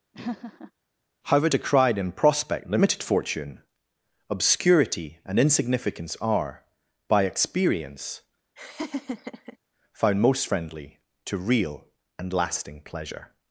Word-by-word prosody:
However 145 +3 +4
decried 130 -8 +3
in 90 -2 -4
prospect 150 0 +1
limited - - +3
fortune, 70 -3 -3 0.7
obscurity, 105 - +3
and 95 - -2
insignificance 125 - +1
are, 100 -11 -2 0.5
by 100 -2 +4
experience, 180 - -1 1.7
found 100 -2 +1
most 130 +3 +3
friendly 80 -4 -6 0.3
to 100 - -4
real 95 - -1 0.3
and 90 +1 -7
lasting 85 -4 -2
pleasure. - - -11
100 Hz, 90 wpm, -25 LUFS, 85-135 Hz, 1.7 s, However